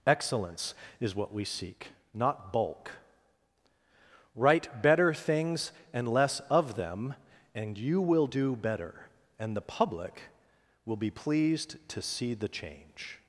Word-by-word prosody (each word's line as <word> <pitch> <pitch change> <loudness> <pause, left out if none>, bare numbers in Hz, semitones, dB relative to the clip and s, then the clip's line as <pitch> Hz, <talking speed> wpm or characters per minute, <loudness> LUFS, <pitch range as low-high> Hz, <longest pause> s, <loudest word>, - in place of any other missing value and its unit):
Excellence 85 -4 +2 0.3
is 110 -5 -2
what 105 0 -4
we 105 -1 -4
seek, 100 +1 -7 0.2
not - - -1
bulk. - - -2 1.4
Write 135 -2 +4
better 160 +3 +7
things 160 +1 0 0.2
and 120 0 -2
less 135 +3 +4
of 140 -4 +3
them, 105 +11 -5 0.4
and 105 -2 -6
you 150 - +1
will 165 -5 +5
do 135 -1 0
better, 110 -5 -5 0.3
and 110 -1 -5
the - - -1
public - - -2 0.6
will 110 -1 -3
be 105 0 -2
pleased 155 +4 0
to - - -7
see 120 -1 -2
the 105 -2 -4
change. - - -11
125 Hz, 130 wpm, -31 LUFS, 105-155 Hz, 1.4 s, better